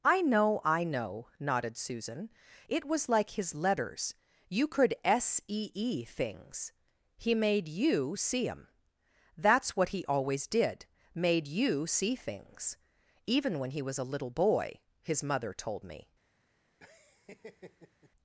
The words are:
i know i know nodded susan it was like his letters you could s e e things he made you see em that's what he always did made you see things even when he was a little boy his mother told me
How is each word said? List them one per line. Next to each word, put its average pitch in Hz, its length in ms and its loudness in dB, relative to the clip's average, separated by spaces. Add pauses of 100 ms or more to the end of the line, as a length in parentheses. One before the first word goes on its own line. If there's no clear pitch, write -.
i 359 180 6
know 214 420 4
i 160 200 2
know 120 440 -4 (120)
nodded 123 380 -2
susan 123 540 -8 (360)
it 277 180 -2
was 294 240 0
like 214 220 4
his 185 220 -4
letters 151 600 0 (340)
you 254 200 0
could 247 360 4
s - 440 2
e 208 260 -4
e 196 300 -2
things - 680 -6 (460)
he 233 160 0
made 208 340 2
you 175 480 0
see 247 320 -2
em 76 200 -8 (680)
that's 208 380 4
what 185 140 2
he 190 160 -4
always 139 420 0
did 180 380 0 (280)
made 165 340 2
you 165 380 0
see 214 300 0
things - 640 -10 (480)
even 240 340 0
when 131 120 -4
he 147 100 -6
was 131 160 -4
a 131 60 -2
little 131 280 -4
boy 160 500 2 (200)
his 160 200 -2
mother 127 320 -2
told 104 300 -8
me 78 260 -16 (2250)